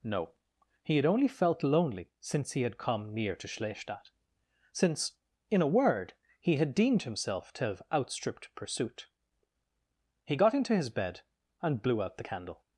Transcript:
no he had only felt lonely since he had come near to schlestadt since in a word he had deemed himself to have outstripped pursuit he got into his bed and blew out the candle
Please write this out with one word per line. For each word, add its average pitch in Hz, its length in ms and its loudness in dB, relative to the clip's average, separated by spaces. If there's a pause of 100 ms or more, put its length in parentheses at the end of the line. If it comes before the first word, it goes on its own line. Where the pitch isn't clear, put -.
no 101 300 -4 (500)
he 156 120 0
had 139 100 4
only 233 220 4
felt 170 360 0
lonely 139 460 2 (100)
since - 340 -4
he 135 100 0
had 117 140 -4
come 107 360 -4
near 107 220 -2
to - 120 -12
schlestadt - 600 -8 (640)
since - 420 0 (360)
in 202 100 4
a 151 60 4
word 147 460 2 (260)
he 170 160 2
had 143 180 0
deemed 226 300 4
himself 101 500 -6
to - 120 -4
have 101 160 -4 (100)
outstripped - 640 -4
pursuit - 520 -6 (1160)
he 147 120 -2
got 196 180 6
into 262 220 2
his 147 140 0
bed 92 320 -4 (400)
and 147 200 0
blew 117 200 2
out 92 160 -4
the - 60 -12
candle 90 440 -10 (120)